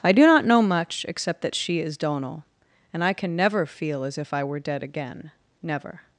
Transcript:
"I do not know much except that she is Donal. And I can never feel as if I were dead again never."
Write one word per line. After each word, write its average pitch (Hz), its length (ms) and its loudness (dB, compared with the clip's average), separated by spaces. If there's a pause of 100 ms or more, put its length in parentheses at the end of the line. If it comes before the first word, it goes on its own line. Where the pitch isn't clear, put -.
"I 180 80 4
do 240 140 8
not 320 200 6
know 233 160 6
much 175 460 0
except - 340 -6
that - 140 -6
she 170 240 -2
is 156 180 -6
Donal. 147 460 -4 (500)
And 170 100 -2
I 185 100 2
can 180 220 -4
never 190 300 2
feel 147 380 -6
as 139 140 -6
if 147 160 -6
I 143 100 -2
were 143 160 -6
dead 143 240 -4
again 147 480 -10 (300)
never." 156 400 -8 (160)